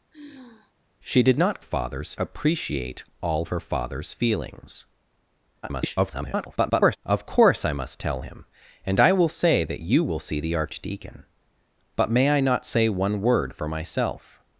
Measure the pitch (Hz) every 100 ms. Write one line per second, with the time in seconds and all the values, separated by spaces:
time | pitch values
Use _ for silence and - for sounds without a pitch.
0 | _ 294 294 262 247 226 _ _ _ _
1 | - - 120 127 185 - - 73 62 67
2 | 76 - - - 151 165 - 71 64 -
3 | - _ 85 78 82 87 - 69 60 67
4 | 73 - 117 95 58 - - - - _
5 | _ _ _ _ _ _ - 67 - -
6 | 98 - 71 202 - - 110 - 175 -
7 | - 104 - - 220 - 82 71 64 -
8 | - 65 65 - - _ - _ - 95
9 | 135 190 165 - 170 117 78 78 82 139
10 | 135 80 - 76 80 82 78 - - 101
11 | 82 73 - _ _ _ _ _ _ -
12 | 107 117 139 147 135 127 - 117 113 95
13 | 98 104 107 113 67 - 78 80 78 127
14 | 113 - - - _